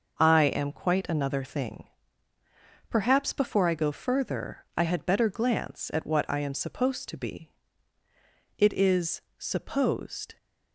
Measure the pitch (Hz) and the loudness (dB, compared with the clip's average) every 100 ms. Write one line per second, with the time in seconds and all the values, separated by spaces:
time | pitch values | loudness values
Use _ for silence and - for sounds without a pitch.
0 | _ _ 160 160 147 - 143 - - 190 | _ _ 4 6 4 2 -4 -2 0 0
1 | 190 156 139 139 131 147 127 - - _ | 0 0 0 -2 -4 -6 -6 -8 -18 _
2 | _ _ _ _ _ _ - _ _ 220 | _ _ _ _ _ _ -20 _ _ -2
3 | 208 277 - - 262 214 175 165 151 - | 4 2 2 -4 0 2 2 2 -2 -2
4 | - 262 262 123 - - _ - 170 175 | -2 -2 0 -4 -6 -12 _ -2 0 0
5 | - 202 226 - 247 185 - - - - | 0 2 0 0 0 0 -4 -10 -6 -6
6 | - 156 - 147 143 139 - - 262 254 | 0 -2 0 -2 -4 -4 -8 -2 -2 -2
7 | - 143 117 - 160 _ _ _ _ _ | -10 -8 -8 -8 -16 _ _ _ _ _
8 | _ _ _ _ _ _ 208 - 190 185 | _ _ _ _ _ _ 2 4 4 2
9 | 165 - _ _ - 170 - 277 240 123 | 0 -8 _ _ -6 -6 -4 0 0 0
10 | - - - - _ _ _ | -4 -12 -14 -18 _ _ _